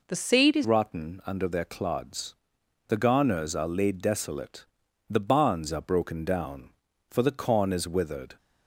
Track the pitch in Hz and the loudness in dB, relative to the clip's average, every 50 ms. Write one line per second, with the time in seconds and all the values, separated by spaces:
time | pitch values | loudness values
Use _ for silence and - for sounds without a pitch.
0 | _ _ 180 - - - 247 247 277 302 294 311 254 - - - 107 - - 85 | _ _ -8 -6 0 4 6 6 6 6 4 4 2 4 4 4 2 0 -6 -8
1 | 78 80 90 95 - - 98 95 95 90 87 87 85 _ - - 101 87 78 69 | -8 -8 -10 -10 -8 -6 -4 -2 -2 0 0 -2 -2 _ -6 -4 -4 -2 -2 -4
2 | 62 - - - - - _ _ _ _ _ _ _ _ _ _ _ - 113 107 | -6 -8 -12 -12 -12 -12 _ _ _ _ _ _ _ _ _ _ _ -4 -2 0
3 | 110 117 123 139 143 127 95 82 78 80 85 78 78 85 87 92 101 101 95 90 | 2 2 4 4 2 2 0 0 -2 -4 -4 -4 -2 -2 0 0 0 0 0 0
4 | 95 104 107 - - - 76 71 65 - - - - _ _ _ _ _ _ _ | -2 -2 -2 -2 -4 -8 -8 -8 -10 -12 -16 -20 -20 _ _ _ _ _ _ _
5 | _ _ 107 110 98 101 - 151 151 127 92 80 78 76 80 76 - - 92 87 | _ _ -2 -2 2 4 4 4 4 2 2 -2 -4 -4 -6 -6 -2 0 0 0
6 | 82 - 85 82 80 80 92 90 80 69 69 67 60 - _ _ _ _ _ _ | 0 -2 -6 -6 -2 -2 -2 -2 -2 -6 -10 -14 -16 -20 _ _ _ _ _ _
7 | _ _ - 123 120 143 127 - - - 117 107 98 95 92 90 - 85 82 92 | _ _ -2 2 2 2 0 0 0 2 2 4 4 2 0 -2 -2 -2 -2 -2
8 | 87 76 76 67 65 - - _ _ _ _ _ _ | -2 -2 -6 -10 -10 -14 -18 _ _ _ _ _ _